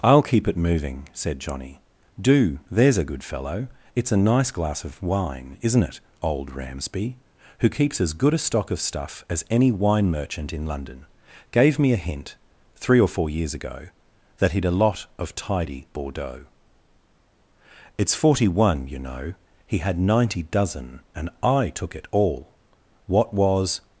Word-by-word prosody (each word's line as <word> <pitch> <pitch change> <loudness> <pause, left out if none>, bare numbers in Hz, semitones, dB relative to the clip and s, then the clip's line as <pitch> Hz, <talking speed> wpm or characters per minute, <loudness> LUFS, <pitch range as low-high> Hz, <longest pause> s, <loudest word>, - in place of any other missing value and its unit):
"I'll 140 +5 +9
keep 110 -6 +2
it 100 - 0
moving," 75 -6 -1
said 70 - -4
Johnny. 65 -1 -10 0.4
"Do; 130 - +4
there's 130 +2 +6
a 90 - +1
good 70 -1 -9
fellow. 70 - -6 0.3
It's 120 0 -1
a 105 - +4
nice 120 +6 +4
glass 80 - -4
of - - -12
wine, 75 -9 -4
isn't 115 0 +4
it? - - -8 0.2
Old 70 -3 -3
Ramsby, 70 - -6 0.4
who 115 - +5
keeps 145 -2 0
as 85 -4 +1
good 140 - +3
a 165 - +2
stock 110 -8 0
of - - -2
stuff - - -4
as 80 -2 -2
any 125 +3 +5
wine 105 -1 +2
merchant 75 -1 -5
in 75 -1 -6
London, 70 -3 -9 0.5
gave 140 +4 +6
me 140 -4 +4
a 100 -7 -1
hint, 75 -5 -8 0.4
three 125 -1 +5
or - - +7
four 85 -4 -2
years 80 -1 -3
ago, - - -10 0.5
that - - +3
he'd 100 -2 0
a 90 - +2
lot 95 -2 +2
of - - -7
tidy 80 -9 -4
Bordeaux. 70 -3 -8 1.5
It's - - +3
forty 125 - +4
one, 95 -11 +3
you 70 0 -10
know. 65 +5 -9 0.3
He - - -1
had 90 0 -2
ninety 105 0 +3
dozen, 80 -8 -3
and 80 +3 -7
I 130 -1 +3
took - - -8
it - - -12
all." 100 -3 0 0.5
"What - - +2
was 95 -2 +2
90 Hz, 170 wpm, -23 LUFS, 70-115 Hz, 1.5 s, I'll